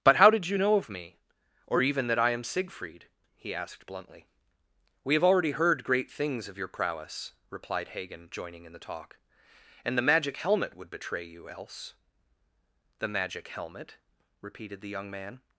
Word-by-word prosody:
"But 135 - +10
how 205 +3 +13
did 215 -5 +2
you 200 +1 0
know 205 +2 +5
of 195 - 0
me, 85 -3 -11 0.5
or - - +3
even 135 -2 +2
that 115 0 +3
I 120 +1 +5
am 120 0 -2
Siegfried?" 185 +9 -6 0.3
he - - -8
asked - - -8
bluntly. - - -13 0.8
"We 140 +3 +3
have 155 - +2
already 180 -4 +6
heard 165 +3 +3
great 130 0 +1
things 135 -7 -3
of 100 -1 -13
your 95 -1 -4
prowess," 80 -3 -5 0.2
replied - - -5
Hagen 85 -2 -10
joining 85 -1 -10
in 85 0 -17
the 85 - -15
talk; - - -11 0.7
"and 120 +1 -1
the 125 +3 +3
magic 150 -3 +5
helmet 200 +3 0
would - - -16
betray 85 - -6
you, 85 0 -15
else." - - -12 1.0
"The - - -2
magic 100 -3 -3
helmet?" - - -11 0.5
repeated 100 -1 -12
the 100 - -10
young 100 0 -7
man. 100 +6 -10
120 Hz, 175 wpm, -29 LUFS, 95-155 Hz, 1.0 s, how